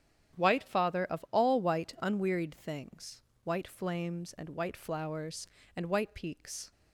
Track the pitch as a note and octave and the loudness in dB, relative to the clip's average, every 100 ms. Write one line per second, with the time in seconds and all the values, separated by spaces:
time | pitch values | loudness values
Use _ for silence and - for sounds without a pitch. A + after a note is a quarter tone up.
0 | _ _ _ - F3+ B3+ - F#3+ F3 F3+ | _ _ _ 4 6 6 2 2 4 2
1 | F3+ D#3+ - G#3 B3 C4 F3 E3 - - | 0 -4 2 4 6 6 4 2 -2 -4
2 | F#3+ G#3 F#3+ F3+ D#3+ - - D3 C3 - | -2 2 2 2 -2 -6 -6 -6 -8 -14
3 | - - _ _ - F3 - - F#3 F3 | -16 -16 _ _ -2 -2 -4 -6 -2 -2
4 | E3+ F3 F3 - D#3 C#3+ F3 - - D#3 | -2 -4 -8 -10 -10 -4 -4 -4 -4 -4
5 | D#3 D#3 D#3 - - - - - E3+ G3+ | -2 -4 -6 -10 -14 -18 -12 -8 0 0
6 | A3 - F3 C#3+ - - - _ _ | 0 -6 -8 -8 -10 -12 -12 _ _